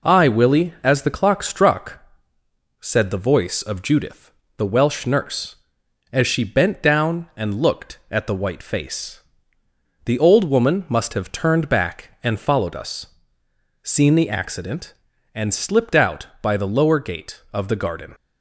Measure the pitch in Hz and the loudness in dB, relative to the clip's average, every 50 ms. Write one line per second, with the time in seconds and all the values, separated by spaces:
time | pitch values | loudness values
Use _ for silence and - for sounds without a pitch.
0 | - 143 185 185 165 135 107 110 120 123 143 156 175 175 - - - 131 143 139 | 2 4 4 6 4 4 4 4 4 4 4 2 2 -2 -6 -2 2 2 2 2
1 | - 143 - - - 202 196 - - - - - - - - 92 - - - - | 0 -4 -2 2 2 2 2 0 -4 -10 0 2 4 4 4 0 -8 -16 -20 -20
2 | - _ _ _ _ _ _ _ _ _ _ _ _ _ _ _ - - - 120 | -20 _ _ _ _ _ _ _ _ _ _ _ _ _ _ _ -14 0 0 0
3 | 107 92 104 95 95 123 147 127 90 87 - - - 107 104 90 - - 151 147 | 0 2 -4 -4 0 2 2 2 2 -2 -6 -8 -8 -8 -8 -8 -2 0 0 0
4 | - - - _ _ _ _ _ _ _ _ - 110 98 101 123 139 147 - - | 0 -4 -14 _ _ _ _ _ _ _ _ -6 -4 0 2 2 2 2 0 -4
5 | - 120 139 135 - - - - - - - _ _ _ _ _ _ _ _ _ | -4 -2 -2 -2 -2 -4 -10 -12 -12 -12 -16 _ _ _ _ _ _ _ _ _
6 | _ _ - 127 123 - - - 117 95 - 135 165 208 196 - - 151 147 151 | _ _ -2 -2 0 0 -2 -4 -4 0 2 2 2 2 -2 0 0 0 2 2
7 | 156 160 170 170 170 _ _ - 110 107 101 107 151 147 - - - - - _ | 0 -2 -4 -6 -8 _ _ -6 -6 -4 -2 0 0 0 0 0 -10 -20 -20 _
8 | _ _ - 110 - - 101 92 98 95 - - - - - 92 73 - - - | _ _ -6 -6 -4 -4 -6 -4 -4 -6 -6 -8 -10 -8 -8 -8 -6 -8 -12 -12
9 | - - - - _ _ _ _ _ _ _ _ _ _ _ _ _ _ _ _ | -12 -14 -16 -20 _ _ _ _ _ _ _ _ _ _ _ _ _ _ _ _
10 | _ - 120 120 156 175 196 233 202 151 135 127 117 135 170 196 180 - 117 117 | _ -4 0 4 6 6 6 6 4 4 2 4 4 2 2 0 -4 -2 -2 -2
11 | - - - 104 90 - - - - 160 160 165 156 143 - 104 90 85 - - | -2 -2 -6 -6 -6 -6 -10 -4 0 2 2 2 2 0 0 0 0 -2 -6 -14
12 | - - _ _ - 120 110 104 - - 143 131 98 85 - 67 - - - - | -20 -20 _ _ -4 -4 -4 -2 -2 0 0 0 0 -4 -6 -10 -12 -12 -12 -14
13 | - _ _ _ _ _ _ _ _ _ _ _ _ _ _ _ _ - - - | -16 _ _ _ _ _ _ _ _ _ _ _ _ _ _ _ _ -6 0 2
14 | 147 147 151 165 165 - 107 92 90 - - - 82 90 123 180 - - _ _ | 4 4 4 4 2 0 -4 -6 -6 -8 -10 -10 -8 -8 -10 -10 -10 -16 _ _
15 | _ _ _ _ _ _ _ 110 107 107 - - - - 190 233 226 - - 156 | _ _ _ _ _ _ _ -6 -4 -4 -4 -6 -6 0 0 0 0 2 2 2
16 | 123 92 76 - - - _ _ - 107 104 98 101 95 104 131 151 156 160 147 | 2 2 -2 -8 -16 -20 _ _ -2 -2 0 0 -2 -2 0 2 2 2 2 0
17 | 135 - 87 80 - - - - _ _ - 101 95 98 110 98 98 90 82 76 | -2 -6 -10 -10 -12 -16 -20 -20 _ _ -6 -6 -4 -4 -4 -4 -4 -6 -6 -8
18 | 71 - - _ _ _ _ _ | -14 -18 -20 _ _ _ _ _